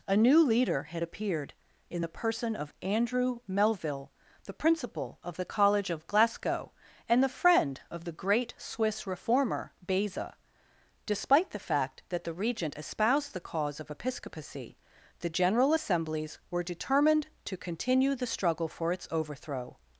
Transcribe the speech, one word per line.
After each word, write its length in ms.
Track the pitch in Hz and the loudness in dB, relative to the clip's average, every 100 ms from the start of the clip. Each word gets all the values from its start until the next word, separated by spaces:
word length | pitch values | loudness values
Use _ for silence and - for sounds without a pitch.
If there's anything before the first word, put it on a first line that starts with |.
| - | 2
A 100 | 202 | 4
new 260 | 233 311 | 6 6
leader 400 | 294 226 247 143 | 6 4 2 0
had 200 | - 170 | -2 -4
appeared 520 | 165 - 214 160 135 _ _ _ _ | -4 -4 -2 -2 -6 _ _ _ _
in 140 | 170 | -4
the 60 | 170 | -4
person 480 | - 226 226 226 214 | -2 -4 -2 -4 -4
of 160 | 147 _ | -6 _
Andrew 560 | 190 214 233 247 254 240 - | -2 0 0 0 0 -2 -4
Melville, 640 | 190 214 208 151 139 139 _ _ _ | 2 2 2 -4 -6 -10 _ _ _
the 100 | - | -14
Principal 640 | - 320 330 247 165 127 - | -2 0 2 -2 -6 -6 -6
of 140 | 175 170 | -8 -6
the 80 | 180 | -6
College 440 | - 202 208 190 | 4 4 4 0
of 160 | 160 - | -6 0
Glasgow, 680 | 208 226 - 170 123 - _ - - - | 2 2 0 -4 -4 -6 _ -20 -20 0
and 160 | 240 | 2
the 120 | 262 - | 2 2
friend 460 | 349 330 143 135 - | 4 6 2 -6 -10
of 140 | 165 | -8
the 80 | 170 | -8
great 420 | 160 190 214 233 - | -6 0 2 0 -10
Swiss 500 | - - 214 - - | -12 0 0 0 -6
Reformer, 680 | 185 - 254 254 143 120 _ | -6 2 2 2 -2 -6 _
Beza. 520 | - 185 208 139 95 - _ _ _ _ _ _ - | -2 0 0 -4 -8 -10 _ _ _ _ _ _ -6
Despite 420 | 202 - 285 370 | -4 4 4 4
the 160 | 202 - | -8 0
fact 380 | 147 135 - _ | 0 0 -6 _
that 140 | 175 | -6
the 100 | 165 | -4
regent 440 | 165 226 233 156 - | -2 -2 -2 -4 -6
espoused 560 | - - 214 285 - | -12 -2 0 0 -2
the 60 | 175 | -12
cause 400 | - 165 147 147 | -6 -2 -2 -4
of 100 | 143 | -10
episcopacy 880 | 147 254 - - - - 143 123 - _ - - _ | -6 -6 -6 -10 -10 -10 -10 -10 -14 _ -20 -20 _
the 80 | 170 | -4
General 440 | 170 180 226 269 | 2 2 4 4
Assemblies 680 | 311 - 170 160 156 156 - _ | 2 2 0 0 -4 -6 -10 _
were 120 | 175 | -4
determined 680 | 175 170 - 269 302 311 294 _ - | -4 -8 0 2 4 4 0 _ -10
to 100 | 185 | -8
continue 580 | - 170 - 262 269 | -6 -4 0 2 2
the 120 | 269 247 | 0 -4
struggle 420 | - 180 160 160 | 0 0 0 -4
for 240 | - 165 | -2 -4
its 160 | 185 - | -4 -2
overthrow. 680 | 165 151 139 - 135 123 143 _ | -4 -4 -8 -6 -6 -6 -14 _